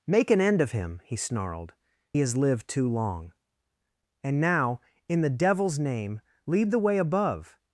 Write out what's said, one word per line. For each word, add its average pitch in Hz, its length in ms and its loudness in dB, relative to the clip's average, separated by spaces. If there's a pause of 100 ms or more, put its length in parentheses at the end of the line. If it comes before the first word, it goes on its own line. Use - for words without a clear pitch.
"Make 226 240 4
an 196 100 6
end 196 200 4
of 135 100 2
him!" 87 320 -4
he - 120 -8
snarled. 90 600 -6 (420)
"Has 131 180 0
lived 131 320 2
too 127 220 -2
long. 95 440 -4 (880)
And 139 180 0
now, 151 400 0 (260)
in 170 140 0
the 151 80 2
devil's 180 480 0
name, 113 440 -4 (260)
lead 202 240 2
the 240 80 0
way 202 180 2
above!" 165 640 -2 (140)